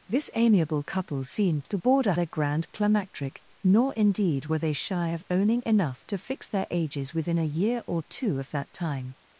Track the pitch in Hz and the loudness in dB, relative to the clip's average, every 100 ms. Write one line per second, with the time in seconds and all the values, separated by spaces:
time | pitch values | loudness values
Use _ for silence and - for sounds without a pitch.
0 | - 240 - 226 233 202 156 151 - 190 | -2 -2 -2 2 4 4 4 0 -2 -4
1 | 180 139 135 - 196 151 - 196 247 269 | -2 -4 -2 0 2 0 -2 -2 2 2
2 | 233 170 170 - 147 151 - - 208 214 | 2 0 -2 -2 0 0 -4 -2 2 2
3 | 185 - 139 - _ - 185 208 262 - | 0 -6 -8 -8 _ -2 4 4 2 2
4 | 208 190 190 139 147 156 156 147 - 180 | 2 2 0 0 -2 -2 0 -2 -2 -2
5 | 170 165 - 180 202 240 233 214 151 127 | -2 -4 -2 0 2 0 2 2 2 -4
6 | - 190 - 269 - 196 - 175 156 143 | -6 -8 -6 -8 -4 -4 -2 -2 -2 -4
7 | 139 160 156 170 160 151 208 240 - 170 | -4 -4 0 0 0 0 0 -2 -2 -4
8 | - - 240 135 135 143 139 - 170 139 | -4 -4 -2 -2 -2 -6 -6 -6 -4 -4
9 | 127 131 _ | -6 -12 _